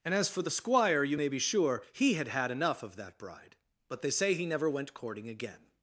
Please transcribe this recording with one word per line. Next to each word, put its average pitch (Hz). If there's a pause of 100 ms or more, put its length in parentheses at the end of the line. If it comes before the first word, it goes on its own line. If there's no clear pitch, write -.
And 175
as 196
for 185
the 165
squire 208
you 143
may 147
be 135
sure 139 (100)
he 262
had 147
had 123
enough 143
of 98
that 98
bride, - (320)
but 127
they 143
say 196
he 175
never 156
went 139
courting 110
again. 110 (140)